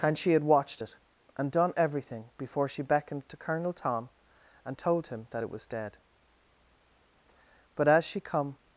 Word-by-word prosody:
And 155 0 +3
she 180 - +4
had 155 -2 +5
watched 145 -4 +4
it 110 - -9 0.4
and 135 +1 -2
done 170 +4 +3
everything 140 -8 -1
before 140 +1 -2
she 145 - -4
beckoned 145 0 0
to - - -12
Colonel 165 +2 -3
Tom 125 -7 -3 0.5
and 130 0 -9
told 170 -2 +1
him 115 -2 -10
that 115 -1 -4
it 115 - -5
was 105 - -8
dead. 110 -3 -8 1.8
But 150 - +2
as 155 +2 +8
she 200 - -1
come 145 -6 -3
145 Hz, 170 wpm, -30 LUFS, 125-160 Hz, 1.8 s, as